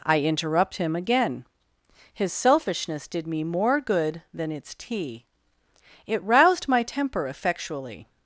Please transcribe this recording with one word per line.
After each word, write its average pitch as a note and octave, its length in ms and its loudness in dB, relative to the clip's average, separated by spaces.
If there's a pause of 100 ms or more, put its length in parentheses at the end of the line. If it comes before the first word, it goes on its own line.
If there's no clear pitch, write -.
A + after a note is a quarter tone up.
"I D#3 180 4
interrupt D#3+ 560 0
him D#3+ 180 -2
again. F3+ 500 0 (680)
His F#3+ 200 -2
selfishness G3 720 2
did E3 200 -6
me D#3+ 160 -2
more G3 380 0
good E3 400 0 (120)
than D#3+ 180 -6
its - 240 -10
tea: C#3+ 500 -8 (800)
it G#3 180 -4
roused D4 440 6
my B3 160 2
temper B3 440 -2
effectually. C3+ 800 -6 (180)